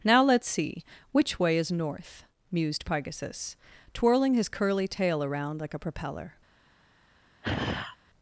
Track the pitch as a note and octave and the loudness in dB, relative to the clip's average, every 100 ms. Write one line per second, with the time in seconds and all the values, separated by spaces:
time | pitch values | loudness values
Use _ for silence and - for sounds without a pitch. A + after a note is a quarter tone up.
0 | G#3+ B3 C4+ B3 - - D3+ - - - | 6 6 6 4 2 -4 -4 -8 -16 -20
1 | _ C4+ - - E3+ E3 D#3+ E3+ D#3 C#3+ | _ 2 2 2 2 2 0 -2 -2 -6
2 | - - - _ _ F3 D#3+ D3+ - D#3 | -14 -20 -20 _ _ -2 -2 -4 -4 -4
3 | C#3+ D#3 - - - - - - - - | -4 -8 -10 -10 -12 -14 -20 -20 -16 2
4 | A#3 B3 C4+ B3 G3+ - G3 G3 F#3+ - | 4 6 4 4 2 0 0 0 -2 0
5 | F#3 D#3 C#3+ C#3+ C#3+ D#3 D3+ D3+ E3+ - | 0 0 -2 -2 -4 -6 -8 -6 -8 -6
6 | D3 D3 - - _ _ _ _ _ _ | -8 -8 -12 -16 _ _ _ _ _ _
7 | _ _ _ _ - - - - - - | _ _ _ _ -6 -4 -4 -6 -8 -16
8 | _ _ | _ _